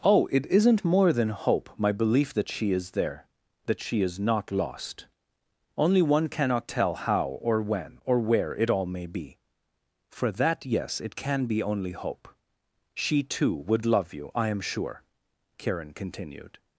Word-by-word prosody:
"Oh, 205 Hz, +2 st, +6 dB
it 135 Hz, +1 st, +2 dB
isn't 215 Hz, +2 st, +6 dB
more 180 Hz, 0 st, +5 dB
than 115 Hz, -4 st, +1 dB
hope, 105 Hz, -, 0 dB
my 105 Hz, -1 st, +2 dB
belief 115 Hz, +7 st, +2 dB
that 105 Hz, -, -1 dB
she 105 Hz, -3 st, -1 dB
is 90 Hz, -1 st, -2 dB
there; -, -, -3 dB, 0.4 s
that -, -, 0 dB
she 110 Hz, -, -1 dB
is 90 Hz, 0 st, -2 dB
not 105 Hz, -1 st, 0 dB
lost. 95 Hz, 0 st, -4 dB, 0.7 s
Only 180 Hz, +5 st, +5 dB
one 155 Hz, -1 st, +3 dB
cannot 125 Hz, -6 st, 0 dB
tell -, -, 0 dB
how 65 Hz, -, -1 dB
or 115 Hz, -2 st, +1 dB
when 105 Hz, -5 st, -4 dB
or 125 Hz, -1 st, +3 dB
where 115 Hz, 0 st, +1 dB
it 115 Hz, +1 st, +1 dB
all 95 Hz, -4 st, +2 dB
may 90 Hz, -1 st, -6 dB
be. 85 Hz, -6 st, -9 dB, 0.7 s
For -, -, -2 dB
that, -, -, 0 dB
yes, -, -, -1 dB
it -, -, -8 dB
can 135 Hz, -2 st, -1 dB
be 110 Hz, -2 st, 0 dB
only 100 Hz, -4 st, -3 dB
hope. -, -, -8 dB, 0.7 s
She, 145 Hz, -2 st, +2 dB
too, 140 Hz, -, 0 dB
would 110 Hz, +9 st, -1 dB
love 100 Hz, -7 st, +2 dB
you, 75 Hz, 0 st, -10 dB
I 115 Hz, -2 st, +1 dB
am 105 Hz, -2 st, -2 dB
sure," -, -, -4 dB, 0.6 s
Karen 80 Hz, -4 st, -4 dB
continued. 90 Hz, -4 st, -11 dB
110 Hz, 170 wpm, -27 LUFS, 95-135 Hz, 0.7 s, Oh